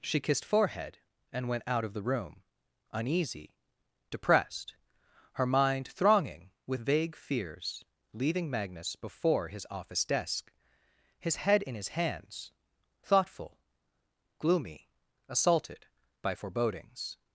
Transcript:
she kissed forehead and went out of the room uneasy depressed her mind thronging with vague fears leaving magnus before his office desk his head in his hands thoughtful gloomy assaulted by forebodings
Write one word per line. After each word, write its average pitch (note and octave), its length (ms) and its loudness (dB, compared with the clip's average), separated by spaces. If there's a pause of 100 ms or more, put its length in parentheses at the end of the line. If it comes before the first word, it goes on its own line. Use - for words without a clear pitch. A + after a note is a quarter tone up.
she - 180 -2
kissed - 240 0
forehead B2+ 560 0 (320)
and B2 160 -4
went A#2+ 200 0
out A#2 180 0
of G2+ 80 -6
the G#2 80 -4
room G2 420 -4 (480)
uneasy B2 640 -4 (540)
depressed - 680 2 (580)
her C3 120 2
mind C3+ 420 2
thronging C3+ 640 2 (140)
with B2+ 160 -2
vague D3+ 380 2
fears E2+ 680 -6 (300)
leaving D#3 360 0
magnus F#2+ 460 -4
before A2 520 0
his F#2+ 220 -10
office F#2 340 -6
desk - 480 -4 (680)
his E3 180 -2
head G3+ 280 4
in B2+ 100 -6
his G2+ 160 -8
hands - 600 -4 (500)
thoughtful - 560 0 (800)
gloomy D3 500 0 (400)
assaulted - 580 0 (360)
by F#2+ 120 -2
forebodings G2+ 840 -4 (160)